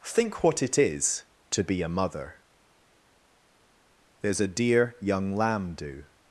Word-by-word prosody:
Think 230 -4 -1
what 160 -4 +4
it 130 +2 +1
is 75 - +2 0.3
to - - +2
be 95 -2 -2
a 85 - -3
mother, 90 -1 -5 1.8
there's 100 -1 0
a 100 - +2
dear 120 +3 +2
young 100 0 -1
lamb 105 -6 -1
do." 70 -1 -12
100 Hz, 135 wpm, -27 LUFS, 90-120 Hz, 1.8 s, what